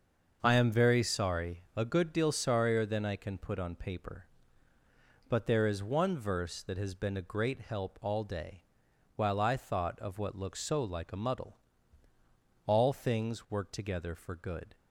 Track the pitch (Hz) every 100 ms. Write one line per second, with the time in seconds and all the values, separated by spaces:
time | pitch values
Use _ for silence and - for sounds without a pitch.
0 | _ _ _ _ 117 123 120 110 120 120
1 | 110 - 95 87 85 85 - - 117 170
2 | 165 165 156 - - 117 117 113 107 107
3 | 104 101 - 95 - 98 87 87 - 87
4 | - 90 - _ _ _ _ _ _ _
5 | _ _ _ 117 - 113 107 101 101 143
6 | 190 165 104 90 87 - - 92 101 90
7 | 104 98 87 104 117 131 - 107 95 -
8 | 104 107 104 87 85 92 _ _ _ _
9 | _ - 104 101 107 131 - 98 87 -
10 | 104 95 101 95 95 - - 151 110 87
11 | 82 95 117 127 - - _ _ _ -
12 | _ _ _ _ _ _ - 107 127 131
13 | 135 113 113 113 - 104 95 - 101 90
14 | 85 82 - 85 95 82 - - _